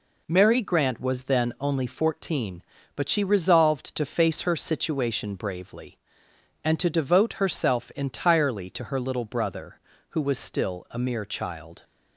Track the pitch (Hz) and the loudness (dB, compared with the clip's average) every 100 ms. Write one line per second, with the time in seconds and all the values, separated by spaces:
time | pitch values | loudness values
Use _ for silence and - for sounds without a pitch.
0 | _ _ - 175 214 247 202 170 135 117 | _ _ 0 4 6 4 2 2 2 0
1 | 127 127 - 127 120 - 143 135 127 - | -2 -2 2 2 2 0 -2 0 -2 0
2 | 160 - - 151 104 87 _ - _ - | -2 -2 -4 -2 -2 -8 _ -20 _ -6
3 | 143 - 190 202 170 170 156 151 - - | -2 0 2 2 6 6 6 2 -6 -6
4 | 147 - 165 160 - 160 - 156 - 139 | -4 2 2 2 -2 -2 -2 -4 -2 -2
5 | 120 - 104 95 104 92 90 85 80 _ | -2 -2 -6 -4 -4 -6 -10 -14 -14 _
6 | _ _ _ _ _ _ 156 156 175 165 | _ _ _ _ _ _ -2 0 0 0
7 | 139 175 220 - 190 - 147 123 - - | 4 4 4 0 -4 0 0 0 -4 -6
8 | 139 - 175 165 143 107 92 - 123 135 | -4 0 2 2 2 -2 -8 -8 -4 -4
9 | 127 123 110 120 104 92 80 - _ _ | -2 -4 -2 -2 -2 -4 -14 -18 _ _
10 | _ 160 139 135 - 143 104 90 - 120 | _ -2 0 -2 -2 -2 -2 -4 -8 -4
11 | 127 120 101 - 98 82 80 85 _ _ | -2 -2 -4 -6 -6 -6 -12 -18 _ _
12 | _ | _